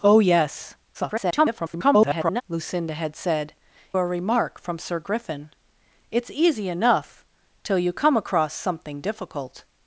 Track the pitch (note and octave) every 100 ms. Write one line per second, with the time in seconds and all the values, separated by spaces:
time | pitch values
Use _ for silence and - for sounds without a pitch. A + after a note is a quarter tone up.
0 | G3+ A3 F#3+ F3 D3+ - - - _ -
1 | C#3 - F#3 A3 D4+ A3+ E3 E3+ A#3 A#3+
2 | A3 E3 E3 G#3 - E3 - F3+ E3 D3+
3 | D#3+ - F3+ D#3 D3 _ _ _ _ F#3+
4 | F3+ F3 F#3 A#3+ D#3 - - E3 - E3+
5 | D#3 A3+ - C#3+ D3+ _ _ _ _ _
6 | _ A#3+ A#3+ C4 E4+ A3 F#3+ E3+ A#3 F3
7 | - - _ _ _ _ - F#3+ F3+ F3
8 | D4+ B3+ - F3 D#3 - F#3+ E3 - C#3+
9 | F3 G#3+ F#3 D3+ C3 - _ _